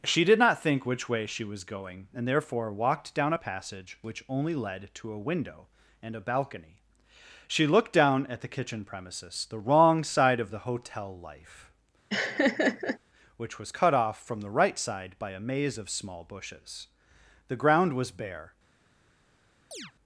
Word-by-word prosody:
She 165 - +4
did 220 +5 +7
not 240 -1 +6
think 140 -5 +1
which 125 0 -3
way 115 -3 -2
she 115 - -5
was 105 -3 -10
going, 95 +1 -12
and 120 0 -6
therefore 130 -5 -1
walked 120 +8 -1
down 150 +1 +1
a 165 - +2
passage 95 - -10
which 110 0 -11
only 145 +5 -2
led 100 -5 -7
to 110 - -11
a 105 - -10
window 100 - -5 0.3
and 115 0 -10
a 110 - -11
balcony. 120 - -5 0.7
She 155 -1 +3
looked 225 +7 +5
down 140 -4 +5
at 120 -2 -9
the - - -9
kitchen 120 -6 -8
premises, 90 -3 -9
the 110 - -9
wrong 160 +6 +6
side 130 -5 +4
of 110 -3 -5
the 110 - -9
hotel 115 -6 -8
life, 85 -2 -19 1.7
which - - -10
was - - -10
cut - - +4
off 110 -1 +1
from 120 -3 -8
the 100 -1 -10
right - - +3
side 95 -1 -6
by 95 - -8
a 95 - -12
maze 130 +1 -3
of 100 -4 -11
small 90 -4 -7
bushes. - - -13 0.6
The 130 - -5
ground 155 +3 +5
was 125 -1 -3
bare - - -12
120 Hz, 170 wpm, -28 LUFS, 100-140 Hz, 1.7 s, did